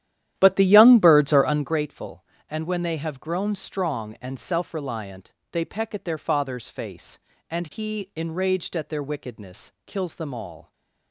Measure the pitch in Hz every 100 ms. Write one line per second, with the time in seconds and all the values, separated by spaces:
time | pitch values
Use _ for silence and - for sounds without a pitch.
0 | _ _ _ _ 185 196 190 202 240 240
1 | 180 147 143 147 131 151 139 156 151 _
2 | 104 87 _ _ _ 156 160 175 175 156
3 | 156 135 156 175 208 202 - - 175 123
4 | 107 107 127 131 - 165 - 160 139 113
5 | 101 95 - _ _ 170 160 208 220 202
6 | - 156 - 147 139 127 - - 110 85
7 | - - _ _ _ 170 165 - 214 214
8 | 190 - 165 160 190 185 - 165 151 151
9 | 139 147 127 110 98 - - _ _ 202
10 | 180 - 151 123 95 80 82 _ _ _
11 | _